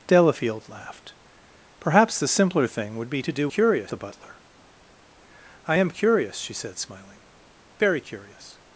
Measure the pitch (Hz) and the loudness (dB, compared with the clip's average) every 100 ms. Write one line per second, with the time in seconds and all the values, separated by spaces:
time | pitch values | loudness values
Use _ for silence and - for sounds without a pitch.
0 | - 180 165 - 120 110 - 107 - - | 6 6 6 2 -4 -6 -12 -18 -16 -18
1 | - - - - - - - - 165 175 | -20 -20 -20 -20 -20 -20 -20 -6 4 4
2 | 220 - 143 - 190 180 120 - 107 110 | 4 0 -2 2 2 2 0 -2 -8 -8
3 | 120 143 131 143 147 - 226 156 98 104 | -6 -6 -4 -4 -2 2 2 0 -4 -10
4 | 101 - - - - - - - - - | -12 -16 -20 -20 -20 -20 -20 -20 -20 -20
5 | _ - - - - - - 160 185 - | _ -20 -20 -20 -20 -14 -2 0 0 0
6 | 220 220 107 - - 120 110 92 - 98 | 2 2 0 -6 -10 -10 -10 -10 -14 -14
7 | 98 - - - - - - - 208 160 | -20 -20 -20 -20 -20 -20 -20 -2 0 0
8 | - 104 101 98 - - - | -4 -14 -16 -20 -20 -20 -20